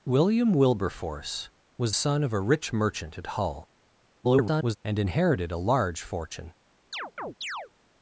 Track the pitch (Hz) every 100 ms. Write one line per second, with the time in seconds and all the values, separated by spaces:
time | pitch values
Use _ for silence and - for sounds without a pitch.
0 | - 127 180 226 240 156 131 107 92 -
1 | 85 73 - - - _ _ - 117 104
2 | 147 147 135 107 98 156 - 110 104 -
3 | 82 90 - - 90 76 - _ _ _
4 | _ _ 120 131 110 156 127 110 110 104
5 | 98 82 180 110 85 85 92 131 92 82
6 | - 90 80 - 82 - _ _ _ -
7 | - - - - - 906 539 _ _ _